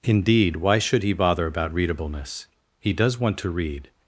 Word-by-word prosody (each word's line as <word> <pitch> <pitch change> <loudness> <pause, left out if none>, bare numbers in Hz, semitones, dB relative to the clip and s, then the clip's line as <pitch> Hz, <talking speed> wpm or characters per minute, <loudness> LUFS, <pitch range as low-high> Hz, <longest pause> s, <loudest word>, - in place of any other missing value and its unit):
Indeed, 110 -5 +4
why 100 +6 +3
should 110 +2 +1
he 100 0 +1
bother 90 -3 +1
about 80 0 -4
readableness? 80 -5 -4 0.3
He 100 - -1
does 120 +3 +1
want 115 -5 0
to 95 - -4
read. 75 -6 -6
90 Hz, 175 wpm, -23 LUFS, 80-105 Hz, 0.3 s, Indeed